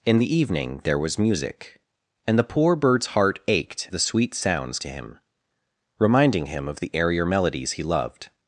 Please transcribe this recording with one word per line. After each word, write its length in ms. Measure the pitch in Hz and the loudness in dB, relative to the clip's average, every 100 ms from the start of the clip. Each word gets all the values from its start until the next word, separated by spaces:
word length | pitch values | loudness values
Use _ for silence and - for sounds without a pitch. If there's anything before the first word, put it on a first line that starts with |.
In 140 | - 113 | 2 2
the 180 | 123 | 2
evening 460 | 165 123 80 64 67 | 0 0 -2 -4 -6
there 140 | 78 73 | -2 0
was 220 | 80 - | -2 0
music; 600 | 110 87 67 - - _ _ _ _ _ | 0 0 -4 -10 -20 _ _ _ _ _
and 120 | - 113 | 0 2
the 60 | |
poor 320 | 117 151 165 | 2 2 2
bird's 380 | 165 139 127 - | 4 4 2 0
heart 240 | 107 98 - - | 2 2 2 0
ached 400 | 98 - - - | 0 -2 -12 -10
the 80 | 87 | -4
sweet 340 | - 113 120 | -2 0 0
sounds 460 | - 95 82 64 65 | -2 -2 -2 -4 -8
to 100 | 69 | -10
him, 320 | 69 57 - _ _ _ _ _ _ _ _ | -10 -12 -18 _ _ _ _ _ _ _ _
reminding 460 | 107 127 143 101 73 | 4 6 4 2 -4
him 220 | 76 69 | -6 -6
of 120 | 73 | -6
the 100 | - | -6
airier 320 | 80 85 85 | 0 0 2
melodies 480 | 85 95 87 73 64 | 2 2 0 -2 -6
he 120 | - | -6
loved. 460 | 78 80 58 _ - _ | -2 -2 -2 _ -20 _